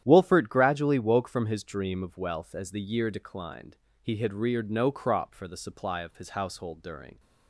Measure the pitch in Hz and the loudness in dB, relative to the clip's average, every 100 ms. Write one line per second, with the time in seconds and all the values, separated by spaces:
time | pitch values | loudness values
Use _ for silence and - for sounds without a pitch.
0 | 117 175 180 180 107 131 131 143 147 139 | 10 8 10 2 4 4 4 4 2 2
1 | 107 120 120 127 110 107 - 101 95 92 | 4 2 2 -4 -2 -4 -6 -6 -4 -4
2 | 90 90 90 82 - 87 95 104 98 117 | -8 -8 -6 -6 -8 -12 -8 -8 -4 -2
3 | 113 95 - 98 85 62 - _ _ _ | -2 -4 -12 -12 -10 -12 -18 _ _ _
4 | - 107 113 101 117 120 107 110 131 135 | -8 -4 -4 -2 -2 -2 -2 0 0 0
5 | 127 101 - - 90 87 - - 98 87 | 0 0 -2 -12 -14 -12 -14 -8 -6 -6
6 | 85 - 90 101 95 - 90 80 87 76 | -8 -14 -12 -8 -8 -8 -12 -12 -14 -14
7 | 65 - _ _ | -16 -20 _ _